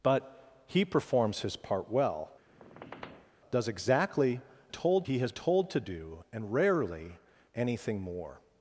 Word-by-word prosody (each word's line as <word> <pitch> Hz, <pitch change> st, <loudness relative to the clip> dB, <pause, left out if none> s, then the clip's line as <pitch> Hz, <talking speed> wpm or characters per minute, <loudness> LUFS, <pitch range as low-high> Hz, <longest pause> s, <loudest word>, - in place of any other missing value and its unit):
But 135 Hz, 0 st, 0 dB
he 180 Hz, +9 st, +3 dB
performs 125 Hz, -, +2 dB
his -, -, -3 dB
part -, -, -4 dB
well, -, -, 0 dB, 1.2 s
does 120 Hz, -2 st, +1 dB
exactly 130 Hz, -, +2 dB, 0.3 s
told 180 Hz, 0 st, +2 dB
he 135 Hz, -5 st, -1 dB
has 125 Hz, -1 st, -1 dB
told 185 Hz, +2 st, +2 dB
to 145 Hz, -, 0 dB
do, 85 Hz, -4 st, -11 dB
and 110 Hz, -1 st, -8 dB
rarely 85 Hz, -, +1 dB, 0.4 s
anything 115 Hz, -3 st, -2 dB
more. 90 Hz, -1 st, -9 dB
125 Hz, 125 wpm, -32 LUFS, 100-140 Hz, 1.2 s, he